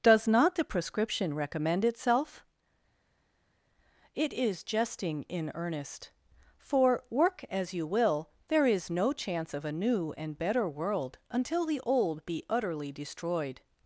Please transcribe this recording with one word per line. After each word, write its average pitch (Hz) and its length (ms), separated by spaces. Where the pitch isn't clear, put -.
Does 220 240
not 233 280
the 320 100
prescription 185 680
recommend 156 500
itself? 240 580
It 294 180
is 220 300
jesting 180 640
in 160 280
earnest. 165 600
For, 254 520
work 285 400
as 185 220
you 170 120
will, 165 460
there 302 200
is 196 220
no 185 240
chance 170 400
of 143 120
a 151 80
new 180 440
and 156 220
better 208 300
world 151 500
until 311 380
the 311 140
old 196 440
be 165 240
utterly 156 440
destroyed. 147 680